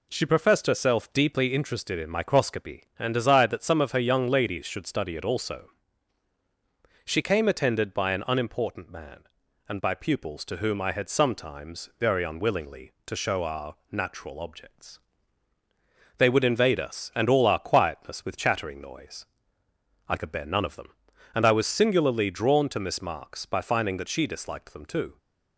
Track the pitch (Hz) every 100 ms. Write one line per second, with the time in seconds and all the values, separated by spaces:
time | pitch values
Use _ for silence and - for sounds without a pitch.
0 | _ - 151 160 214 214 - 123 131 117
1 | - 139 143 - 131 135 - 120 - 90
2 | 78 85 87 139 - - 80 64 _ -
3 | 117 117 117 139 117 117 - 160 139 127
4 | 120 131 123 135 110 85 - 104 - 113
5 | 95 80 90 123 - 67 - _ _ _
6 | _ _ _ _ _ _ _ _ _ _
7 | - - - 202 220 - 131 113 104 -
8 | 95 95 - 127 120 - 107 - 82 85
9 | 76 - _ _ _ _ - 101 98 92
10 | - 139 80 76 - 90 107 104 95 87
11 | 98 - 143 104 80 71 78 85 - _
12 | 117 92 85 80 107 92 73 67 65 _
13 | - - - 95 82 78 76 - _ 104
14 | 92 - 78 69 85 - - _ - -
15 | _ _ _ _ _ _ _ _ _ _
16 | _ _ 127 131 123 117 127 95 69 -
17 | - 120 113 135 113 87 - 139 87 -
18 | - - - - 131 92 80 69 69 65
19 | 69 - - _ _ _ _ _ _ _
20 | - 90 78 82 73 95 87 - - _
21 | _ _ - 113 113 110 110 - 220 180
22 | 143 117 104 85 117 147 143 - 90 -
23 | 87 78 - - - 95 - 113 107 92
24 | 87 - 151 - - 80 - 76 76 165
25 | 80 - _ _ _